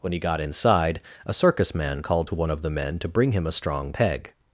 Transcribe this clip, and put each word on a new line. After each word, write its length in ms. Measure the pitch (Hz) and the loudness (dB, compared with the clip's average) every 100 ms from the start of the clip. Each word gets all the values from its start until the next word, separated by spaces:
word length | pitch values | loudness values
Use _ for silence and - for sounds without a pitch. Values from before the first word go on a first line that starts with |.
When 100 | 92 | -2
he 80 | 87 | -2
got 220 | 87 80 | -2 -2
inside, 580 | 76 71 120 95 82 82 - - | -2 0 4 4 4 -2 -10 -14
a 80 | - | -6
circus 400 | - 180 170 95 | 4 4 4 0
man 280 | 85 73 71 | 0 -2 -4
called 260 | - 85 80 | 0 0 0
to 80 | |
one 160 | 82 80 | 0 0
of 120 | 78 | 0
the 80 | 80 | -2
men 260 | 76 71 85 | -2 -4 -4
to 80 | 85 | -2
bring 260 | 107 135 | 2 2
him 120 | 101 | 2
a 60 | 80 | -2
strong 420 | - 82 71 69 | -4 -4 -4 -6
peg. 460 | - 110 69 - _ _ | -2 0 0 -8 _ _